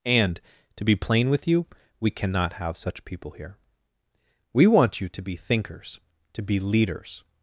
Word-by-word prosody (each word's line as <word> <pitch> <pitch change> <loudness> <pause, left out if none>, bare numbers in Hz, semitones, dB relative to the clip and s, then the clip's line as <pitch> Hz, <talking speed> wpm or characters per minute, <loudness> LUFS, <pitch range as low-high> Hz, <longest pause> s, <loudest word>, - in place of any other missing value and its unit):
And, 110 -8 +3 0.4
to 100 - -8
be 110 -1 +5
plain 115 +5 +1
with 145 +5 0
you, 170 0 +2 0.3
we 110 -2 0
cannot 95 -4 -2
have 85 -1 -7
such - - -9
people - - -12
here. 90 +7 -16 1.0
We 130 +9 +7
want 200 - +5
you 95 - -5
to 95 - -11
be 95 -1 -8
thinkers, 100 +6 -4 0.3
to - - -8
be 100 -1 -1
leaders. 110 +3 -2
105 Hz, 170 wpm, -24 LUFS, 95-120 Hz, 1.0 s, We